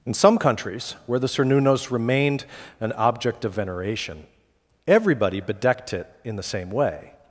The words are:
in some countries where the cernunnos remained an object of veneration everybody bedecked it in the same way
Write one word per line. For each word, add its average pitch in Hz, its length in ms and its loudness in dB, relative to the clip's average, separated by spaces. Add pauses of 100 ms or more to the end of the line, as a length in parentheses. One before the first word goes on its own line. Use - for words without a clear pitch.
in 117 100 -4
some 214 240 6
countries 113 560 -2 (100)
where 120 140 0
the 127 80 0
cernunnos 135 640 2
remained 135 540 0 (340)
an 110 140 -4
object 117 520 0
of 101 80 -4
veneration 92 720 -6 (640)
everybody 131 540 4
bedecked 123 520 -2
it 90 140 -6 (160)
in 110 120 -8
the 98 80 -8
same 92 280 -8
way 104 400 -2 (180)